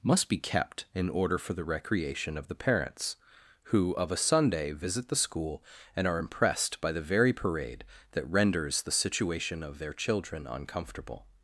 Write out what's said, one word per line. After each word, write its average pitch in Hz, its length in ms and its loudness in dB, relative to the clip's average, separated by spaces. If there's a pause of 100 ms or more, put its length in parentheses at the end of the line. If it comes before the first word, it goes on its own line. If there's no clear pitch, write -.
must 170 260 4
be 104 80 2
kept - 560 -2
in 92 160 0
order 87 280 2
for - 160 -6
the 90 100 -4
recreation 78 760 -2
of 73 100 -8
the - 80 -6
parents; - 600 0 (500)
who, 90 280 4
of 87 180 -2
a 87 60 -2
Sunday, 92 540 2
visit 92 380 -4
the 151 60 -2
school, 78 480 -2 (320)
and 92 120 2
are 85 120 2
impressed - 600 0
by 80 100 0
the 82 100 -2
very 101 300 4
parade 73 520 -4 (280)
that 67 140 -2
renders 87 560 2
the - 100 -4
situation 85 680 0
of 73 160 -8
their 76 160 -6
children 98 520 -2
uncomfortable. 67 800 -8 (180)